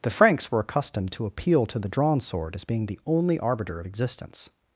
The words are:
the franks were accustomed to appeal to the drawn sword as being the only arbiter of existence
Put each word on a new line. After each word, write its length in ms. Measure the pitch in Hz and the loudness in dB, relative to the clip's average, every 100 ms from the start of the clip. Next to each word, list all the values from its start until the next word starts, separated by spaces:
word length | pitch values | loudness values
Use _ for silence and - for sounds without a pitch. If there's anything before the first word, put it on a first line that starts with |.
the 60 | 117 | -2
franks 420 | - 220 165 - | 6 6 6 0
were 100 | 113 | -2
accustomed 500 | 104 - - 107 95 | 0 -2 -2 -2 -2
to 140 | - | -4
appeal 400 | 104 - - 160 110 | -6 -2 4 4 4
to 100 | 117 | -2
the 120 | 98 | -2
drawn 320 | 131 151 147 | 0 2 0
sword 340 | - 90 80 | -2 -6 -6
as 80 | 92 | -8
being 240 | - 117 | -4 -2
the 140 | 107 92 | -2 -6
only 320 | - 165 175 165 | 0 0 2 0
arbiter 420 | 117 120 92 85 | 0 -2 -4 -6
of 80 | |
existence 640 | 92 101 123 - - - - _ _ | -8 -4 -4 -4 -12 -14 -16 _ _